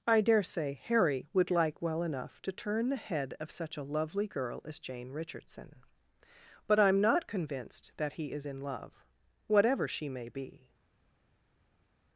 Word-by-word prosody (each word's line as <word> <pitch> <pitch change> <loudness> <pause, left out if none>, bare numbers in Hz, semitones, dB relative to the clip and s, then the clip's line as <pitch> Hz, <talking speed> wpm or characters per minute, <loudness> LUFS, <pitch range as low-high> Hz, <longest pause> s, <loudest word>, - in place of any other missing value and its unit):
"I 225 -1 +7
dare 220 0 +6
say 145 -7 -3
Harry 165 - +3
would 185 -1 +3
like 165 -3 +3
well 165 -1 -1
enough 150 -7 -5
to 190 - -3
turn 215 +5 -1
the 275 - +1
head 155 - -4
of 155 0 -7
such 160 -2 -7
a 145 - -4
lovely 155 +8 -1
girl 130 - -4
as 155 -1 -9
Jane 125 0 -8
Richardson. 155 +2 -9 0.9
But 210 0 +5
I'm 195 -1 +7
not 230 +11 +4
convinced 150 - -6
that 150 -1 -2
he 155 -4 -5
is 145 0 -5
in 135 -1 -6
love, 135 - -8 0.4
whatever 215 +5 +5
she 150 - -3
may 125 -3 -7
be." 135 0 -10
155 Hz, 165 wpm, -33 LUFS, 140-205 Hz, 0.9 s, I